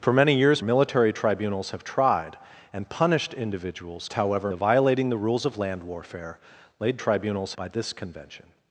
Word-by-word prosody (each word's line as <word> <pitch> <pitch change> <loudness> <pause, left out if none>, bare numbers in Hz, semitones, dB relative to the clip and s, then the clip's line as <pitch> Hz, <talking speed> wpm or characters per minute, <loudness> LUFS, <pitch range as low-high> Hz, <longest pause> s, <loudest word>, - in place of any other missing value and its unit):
For 120 - +3
many 140 +3 +6
years 140 +2 +5
military 120 0 +3
tribunals 100 -3 -2
have - - -10
tried - - 0 0.3
and 100 0 -9
punished 165 -2 +1
individuals 90 -6 -8
however 100 -2 -1
of 90 - -5
violating 130 +6 +3
the 115 - -1
rules 115 +3 -1
of 130 -8 -3
land 95 -3 -4
warfare 85 -2 -12 0.4
laid - - -1
tribunals 100 -2 -2
by 90 -2 -9
this 110 +3 -5
Convention. 90 -7 -14
105 Hz, 160 wpm, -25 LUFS, 95-130 Hz, 0.4 s, many